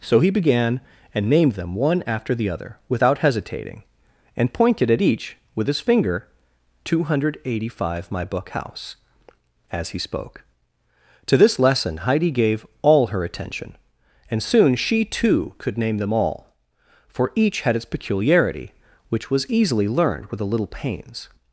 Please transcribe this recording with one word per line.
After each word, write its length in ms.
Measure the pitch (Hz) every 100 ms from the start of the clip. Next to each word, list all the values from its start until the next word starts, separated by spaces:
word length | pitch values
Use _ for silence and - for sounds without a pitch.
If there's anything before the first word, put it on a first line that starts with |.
So 180 | - 120
he 120 | 180
began 500 | 202 165 120 117 127 - _ _
and 160 | 110 104
named 240 | 156 156
them 220 | 101 87
one 280 | 92 143 175 139
after 260 | 110 -
the 160 | 120 101
other 300 | 85 92 - _
without 300 | 117 127 143
hesitating, 640 | 156 113 - 71 50 50 _ _ _ _ _
and 180 | - 120
pointed 360 | - 233 233 117
at 120 | 117
each 360 | 190 - - - _
with 120 | - 110
his 120 | 147
finger 480 | - 240 110 87 - _ _ _ _ _
two 200 | - 170
hundred 340 | 156 147 151 151
eighty 400 | 131 113 110 -
five 260 | 85 85 87
MY 140 | 92
BOOK 240 | 87 92 -
HOUSE 460 | - - - - - _ _ - _ _ _ _
as 180 | 87 82
he 100 | 90
spoke. 440 | - - 53 - _ _ _ _ _ _ _ _ -
To 100 | 135
this 220 | 220 -
lesson 380 | 131 135 - 78
Heidi 340 | 98 147 170
gave 340 | 120 110 110 - _
all 260 | 143 156 113
her 160 | 101
attention, 540 | 85 - 95 - - - _ _ _ _ _
and 100 | 110
soon 340 | - 240 160
she, 300 | 123 - 220
too, 480 | 220 - 233 135 80 -
could 180 | - 110
name 220 | 113 107
them 140 | 101
all; 420 | 110 87 - _ _ _ _ _ _ _
for 240 | - 127
each 260 | - 214 -
had 140 | 127
its 100 | 113
peculiarity, 840 | - - - 98 113 175 107 73 62 _ _ _ _
which 200 | 113 -
was 220 | 135 -
easily 380 | 226 202 113 101
learned 380 | 131 160 73 -
with 120 | 107
a 60 |
little 220 | 101 113 104
pains. 640 | - 139 98 - 113 - _ _